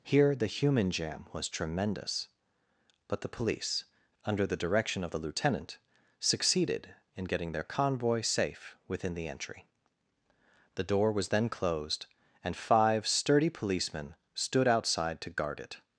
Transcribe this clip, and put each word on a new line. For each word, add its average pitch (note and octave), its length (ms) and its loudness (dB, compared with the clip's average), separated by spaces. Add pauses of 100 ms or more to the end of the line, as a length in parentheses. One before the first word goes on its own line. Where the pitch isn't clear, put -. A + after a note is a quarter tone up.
Here C#3+ 320 6
the A2+ 120 2
human A#2+ 440 2
jam D#2+ 400 -6
was D#2+ 160 -6
tremendous; F#2 800 -4 (800)
but - 140 -4
the - 80 -8
police, - 560 -2 (400)
under G2+ 220 2
the F2+ 100 0
direction F#2+ 460 0
of E2+ 80 -6
the E2+ 80 -4
lieutenant, D#2+ 580 -2 (420)
succeeded - 760 0 (200)
in F#2 100 -6
getting F2 280 -2
their D#2 120 -4
convoy A#2+ 580 0
safe - 540 -2 (120)
within F#2 260 -2
the E2 140 -6
entry. - 380 -12 (1080)
The G2 80 -2
door G2+ 280 2
was G2+ 160 -2
then A2 200 2
closed, D#2+ 580 -2 (360)
and F2+ 140 -4
five A2 500 4
sturdy D3 440 4
policemen E2+ 640 -4 (200)
stood - 340 0
outside E2 520 0
to - 100 -10
guard D2 300 -4
it. - 200 -14 (180)